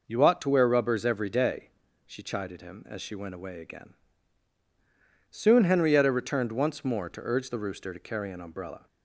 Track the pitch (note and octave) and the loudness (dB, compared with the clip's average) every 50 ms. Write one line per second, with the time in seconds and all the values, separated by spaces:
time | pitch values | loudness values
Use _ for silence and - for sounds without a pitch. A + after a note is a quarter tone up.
0 | _ - A2+ A#2+ C#3 E3 F3 - - C#3+ C#3 C3+ B2+ A#2+ A#2+ B2 A2 A#2 A#2 G#2+ | _ -4 0 4 4 4 4 2 0 2 4 4 4 6 4 2 2 2 -2 0
1 | G#2 A#2+ A2+ G2 G#2+ G2+ F#2+ B2 B2+ G#2+ D#2+ - - _ _ _ _ _ _ _ | 0 -2 0 0 -4 -2 0 0 0 0 -2 -4 -12 _ _ _ _ _ _ _
2 | _ _ - - - - - G2+ G2 F#2 F2+ F2 - F2 F#2 G#2+ - - A2 F#2 | _ _ -18 -16 -10 -6 -6 -6 -6 -8 -10 -14 -14 -16 -16 -16 -14 -14 -12 -12
3 | - - G#2+ G2 G2+ G2 F2+ F2 F#2 F#2+ F2+ E2+ D#2+ - - - - - _ _ | -10 -10 -10 -10 -10 -10 -10 -10 -12 -12 -12 -12 -14 -14 -16 -16 -18 -20 _ _
4 | _ _ _ _ _ _ _ _ _ _ _ _ _ _ _ _ _ _ _ _ | _ _ _ _ _ _ _ _ _ _ _ _ _ _ _ _ _ _ _ _
5 | _ _ _ _ _ _ - - - G#3+ A#3 B3 G3+ E3+ F#3 F3 E3 D#3 D3 D3 | _ _ _ _ _ _ -18 2 4 6 8 8 8 6 4 4 4 6 6 6
6 | C#3 C#3 B2+ B2 A#2+ - D3 C3+ B2 A2+ A2+ A#2+ C#3+ D#3 - - - C3 A#2+ G#2 | 6 4 2 0 -2 -2 -2 -2 -2 -2 0 0 -2 -2 -2 -4 -4 -2 -2 -2
7 | F2+ E2+ - - - A2 A#2+ C3 B2+ - - A2+ G#2 G2+ F#2 - - F#2+ F2 E2+ | -4 -6 -10 -8 -4 -2 -2 -2 -2 -4 -8 -6 -6 -6 -8 -8 -10 -12 -12 -12
8 | _ - A#2 G#2+ G2+ G2 F#2 F2 F2 E2 E2 F#2+ F2+ D#2+ C#2+ - _ _ _ _ | _ -8 -6 -6 -6 -6 -8 -10 -12 -12 -10 -10 -10 -10 -12 -14 _ _ _ _